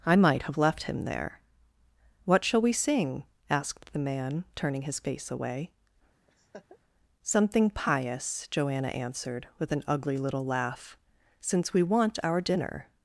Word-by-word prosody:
I 170 +1 +7
might 175 -8 +7
have 155 - -6
left 155 +1 +3
him - - -4
there." - - -5 0.8
"What 185 +1 +6
shall 230 - +4
we 240 +1 +4
sing?" 225 - +1 0.3
asked 145 -1 -2
the - - -3
man, 140 +4 -3
turning 140 -4 -2
his 140 -1 -4
face 140 - -6
away. 140 +8 -6 1.5
"Something 215 0 +4
pious," 130 -6 -1
Joanna 135 -3 -1
answered 125 0 -6
with 160 -2 -3
an 145 - 0
ugly 145 -1 0
little 135 0 -2
laugh, 130 -1 -3 0.4
"since 175 -3 0
we 185 -3 +6
want 220 +4 +3
our 165 +2 +2
dinner. 175 - -2
145 Hz, 145 wpm, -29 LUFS, 135-180 Hz, 1.5 s, I